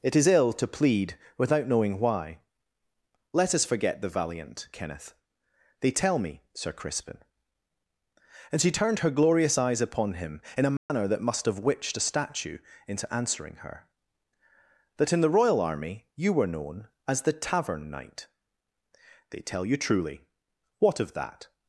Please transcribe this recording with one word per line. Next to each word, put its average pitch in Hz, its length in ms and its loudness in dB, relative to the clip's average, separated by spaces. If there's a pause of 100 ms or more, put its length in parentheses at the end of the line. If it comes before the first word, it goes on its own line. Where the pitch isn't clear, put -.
"It 131 140 0
is 151 120 6
ill 151 260 6
to - 140 -2
plead 107 500 2 (200)
without 131 300 2
knowing 107 320 2
why. 90 400 -2 (920)
Let 180 200 2
us 170 120 2
forget 104 360 -2
the 98 80 -4
valiant 85 640 -6
Kenneth. - 420 -12 (680)
They 131 100 2
tell 190 260 0
me, 82 240 -6 (120)
Sir - 200 -8
Crispin" - 460 -10 (1300)
and 156 60 0
she 175 120 4
turned 214 300 0
her 160 120 2
glorious 156 480 4
eyes 123 200 0
upon 107 340 0
him 80 280 -8 (160)
in 131 80 4
a 139 60 2
manner 135 340 -2
that 98 160 0
must 120 240 -2
have 101 140 0
witched - 360 -2
a 113 40 -6
statue - 580 -6 (300)
into - 260 -6
answering 117 420 -6
her - 340 -16 (1040)
"that 151 160 2
in 170 80 2
the 160 160 4
Royal 214 240 6
army 82 460 -4 (100)
you 190 160 0
were 127 160 4
known 80 400 -8 (180)
as 135 180 -2
the 151 100 2
Tavern 80 560 -4
Knight." 69 380 -14 (1040)
"They - 100 -12
tell 92 240 -6
you 123 100 0
truly. 85 480 0 (540)
What 208 220 4
of - 120 -2
that?" 64 360 -10 (200)